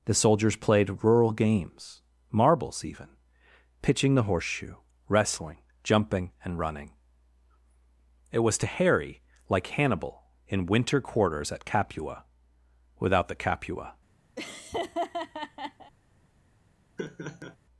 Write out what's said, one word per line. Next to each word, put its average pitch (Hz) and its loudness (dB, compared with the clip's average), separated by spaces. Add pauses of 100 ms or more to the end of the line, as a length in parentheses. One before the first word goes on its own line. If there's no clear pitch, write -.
The 107 0
soldiers 107 4
played 101 2
rural 113 6
games, 107 -2 (300)
marbles 120 2
even, - -12 (760)
pitching 139 4
the 127 4
horseshoe, 92 -2 (320)
wrestling, 98 0 (240)
jumping 104 2 (120)
and 90 -6
running. 78 -6 (1400)
It 120 -2
was 113 2
to - 0
Harry 92 0 (260)
like 95 0
Hannibal 95 -2 (240)
in 95 -2
winter 123 2
quarters 82 0
at - -12
Capua, - -4 (760)
without 92 2
the - -10
Capua. - -6 (3750)